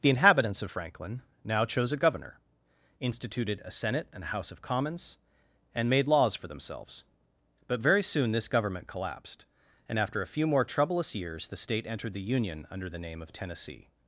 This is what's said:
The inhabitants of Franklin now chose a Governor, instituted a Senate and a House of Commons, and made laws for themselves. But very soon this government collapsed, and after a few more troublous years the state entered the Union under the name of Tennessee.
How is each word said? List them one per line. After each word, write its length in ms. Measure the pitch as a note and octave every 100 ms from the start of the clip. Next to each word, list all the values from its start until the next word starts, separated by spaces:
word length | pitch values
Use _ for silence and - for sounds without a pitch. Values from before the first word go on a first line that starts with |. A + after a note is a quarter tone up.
The 80 | C#3
inhabitants 540 | C3 F#3+ D3+ A2+ G2
of 80 | G2
Franklin 540 | F#2 E2+ - E2+ B2 _ _
now 220 | G#2 A2
chose 260 | A2+ - B2
a 60 | C#3+
Governor, 420 | E3 G#2 C#2 - _ _ _ _ _ _
instituted 600 | B2 A2+ A2+ - G#2+ G2+
a 60 | -
Senate 360 | - A2+ C3 -
and 100 | -
a 100 | E2
House 160 | G#2 F#2
of 120 | F2+
Commons, 560 | - B2+ D3 E3+ - - _ _ _ _ _
and 140 | - A#2
made 180 | C3 C#3
laws 300 | D3+ A#2 -
for 100 | E2+
themselves. 560 | D2 - B1+ - - _ _ _ _ _ _ -
But 140 | A#2+
very 220 | B2 G3+
soon 280 | - D#3 A#2+
this 160 | A2 -
government 400 | A#2+ G#2 F#2 -
collapsed, 580 | F2+ F#2 - - - - _ _ _ -
and 100 | A2+
after 220 | G#2 G#2
a 120 | F#2
few 140 | D3+ D#3
more 160 | C#3+
troublous 520 | A#2+ - D3 F3 E3
years 340 | G#2 E2+ D#2+ -
the 80 | F#2+
state 280 | - A2
entered 280 | G2+ A2+ A2+
the 80 | G2
Union 440 | G2 B2+ G#2 D#2 D2
under 180 | F#2+ F#2
the 100 | E2+
name 220 | E2+ E2
of 120 | D#2+
Tennessee. 560 | - F#2+ E2+ - B1 - _